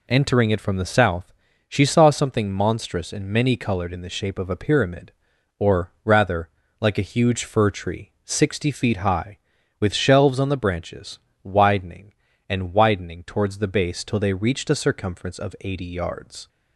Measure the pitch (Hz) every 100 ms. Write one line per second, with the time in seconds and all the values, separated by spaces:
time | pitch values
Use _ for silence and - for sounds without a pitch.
0 | _ 127 139 123 110 107 - 95 92 -
1 | 117 90 - _ _ _ _ - 139 -
2 | 156 - 139 123 101 95 104 113 - 90
3 | 90 95 98 110 127 - - 92 87 90
4 | 87 - 98 95 92 90 - 147 92 85
5 | - _ _ _ _ _ 101 92 - _
6 | - 107 98 85 82 _ _ _ 110 101
7 | 95 120 120 117 - 110 104 - - 82
8 | - _ - - 151 - 151 - 123 98
9 | 98 87 95 101 _ _ _ _ 104 -
10 | - 135 143 127 139 139 104 87 - 71
11 | - - _ _ 98 98 101 101 92 -
12 | 101 _ _ _ _ 95 90 95 110 101
13 | 87 85 - 104 101 98 104 101 87 -
14 | - 104 101 95 110 135 - 147 147 -
15 | 95 87 90 - 101 - 101 92 90 87
16 | 85 - - - - _ _